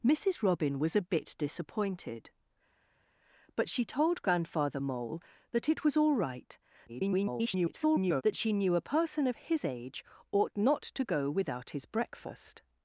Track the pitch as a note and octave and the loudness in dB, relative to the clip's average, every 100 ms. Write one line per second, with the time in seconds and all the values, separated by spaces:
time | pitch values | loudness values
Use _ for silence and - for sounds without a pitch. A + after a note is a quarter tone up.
0 | A#3 D4+ G4 - G3+ F3 D3 C#3 D#3+ G#3 | 4 4 2 2 0 2 0 0 2 2
1 | F3 E3+ - - C#3+ - D#3 - G3+ F3+ | 0 -2 -2 -6 -4 -4 -6 -4 -2 -4
2 | - A#2 - _ _ _ _ _ _ _ | -8 -10 -12 _ _ _ _ _ _ _
3 | _ _ _ _ _ - - - A#3 C4+ | _ _ _ _ _ -4 -2 -2 -2 2
4 | D#4+ F4 - F3 E3 E3 D3 C#3 C#3 B2 | 2 2 0 0 0 0 0 0 -2 -2
5 | A#2+ E3+ - - _ A#3 - D#4+ D4+ D4+ | -4 -8 -10 -20 _ -2 0 0 2 2
6 | D4+ C4+ D3 B2+ - - _ _ - A#2+ | 2 2 0 -4 -12 -20 _ _ -12 -4
7 | G3 F#3+ G3+ A#3 A#3 F#3 E3+ - D#4 D#4 | 0 2 0 0 0 2 0 2 2 4
8 | F#3 C#3+ G#3+ - A3 G3+ F#3+ F3 - D4+ | 2 2 0 0 0 2 2 2 2 0
9 | E4 - C4+ A#3+ - E4 D#3 B2 B2 - | 0 0 -2 -2 -2 -2 0 -4 -8 -10
10 | - - _ G3+ G#3 G#3 A3 D4+ - - | -14 -20 _ 2 2 2 2 2 -2 -6
11 | B3 D#3+ C#3 E3 F#3 B2 - C#3+ - A3 | -2 0 0 0 -2 -4 -6 -10 -6 -4
12 | - - - A#2+ - - _ _ | -4 -8 -12 -12 -16 -18 _ _